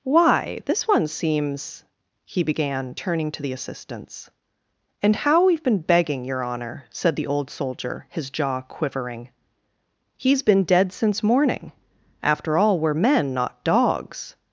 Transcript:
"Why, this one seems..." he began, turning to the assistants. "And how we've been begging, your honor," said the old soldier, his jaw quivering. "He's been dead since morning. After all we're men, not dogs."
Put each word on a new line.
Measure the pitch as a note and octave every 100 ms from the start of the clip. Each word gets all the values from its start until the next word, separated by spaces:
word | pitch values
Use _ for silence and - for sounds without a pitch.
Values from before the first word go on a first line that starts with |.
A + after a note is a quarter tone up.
"Why, | C4 D#4 E4 D#3+ - F2
this | - G#4 -
one | F#4 D#3
seems..." | - D#3+ D3+ D3 C#3 - - _ _ _ _
he | _ F#3
began, | D#3+ D3+ D3 C3+ C3
turning | - - E3 D#3
to | -
the | C#3
assistants. | C3 - B2+ - A2+ - - - _ _ _ _ _ _ _
"And | G#3
how | G#3 D4 E4
we've | F#4 E4
been | C4 G3+
begging, | - F3 F3 C3+
your | B2+ C3
honor," | B2 B2 A#2+ C#3 -
said | - E3+
the | D3 C#3
old | C#3+ C3+
soldier, | - C3+ B2+ B2 B2+ -
his | - C3+
jaw | - C#3+ C3
quivering. | - - C#3+ C3+ B2 A#2+ B2 _ _ _ _ _ _ _ _
"He's | _ B3+ C4+
been | A3+ G3
dead | F#3 F3+ F#3+
since | - G#3+ G3+
morning. | G#3 B3+ C#4+ - D3+ _ _ _ _ _
After | - D3+ E3 D#3
all | G#3+ F3+
we're | D#3
men, | D3+ A3 C#4+ C#3+
not | B2+ B2 _
dogs." | - G3+ A#3+ D2+ B1+ - - _ _